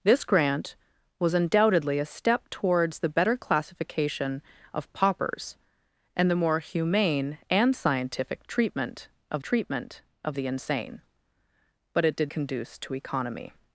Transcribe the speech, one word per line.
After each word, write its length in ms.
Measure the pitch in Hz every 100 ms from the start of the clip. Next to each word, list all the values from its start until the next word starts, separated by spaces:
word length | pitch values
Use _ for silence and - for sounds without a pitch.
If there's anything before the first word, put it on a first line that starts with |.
This 200 | 190 269
grant 520 | - 180 143 139 - - _ _ _ _
was 140 | 170
undoubtedly 640 | 175 170 208 220 180 143 143
a 60 |
step 440 | 151 - - 240 _
towards 500 | - 185 175 165 -
the 100 | 160
better 280 | 160 185 247
classification 1040 | - 151 - - 156 - 147 - 139 135 - - -
of 180 | - -
paupers 640 | - 196 - - - - - _ _ _ _ _
and 140 | - 180
the 60 |
more 240 | 175 165 160
humane 800 | 156 170 165 202 196 143 135 156 _
and 260 | 185 247
scientific 720 | 262 156 135 127 - - - -
treatment 600 | - 233 139 120 - - _ _
of 140 | 143
treatment 580 | - 240 - 131 - - _ _
of 140 | -
the 120 | 139 131
insane, 540 | 131 - 135 117 - _ _ _ _ _ _ _ _ _
but 120 | 165
it 100 | 160
did 160 | 151 147
conduce 500 | - 139 127 113 -
to 160 | -
economy. 580 | 135 - 135 120 117 - _ _